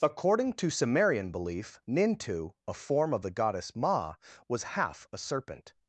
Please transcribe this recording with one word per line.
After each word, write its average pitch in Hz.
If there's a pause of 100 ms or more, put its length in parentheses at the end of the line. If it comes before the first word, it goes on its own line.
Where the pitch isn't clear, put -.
According 214
to 170
Sumerian 131
belief, 87 (120)
Nintu, 120 (140)
"a 92
form 147
of 98
the 98
goddess 101
Ma", 117 (320)
was -
half 147
a -
serpent. - (160)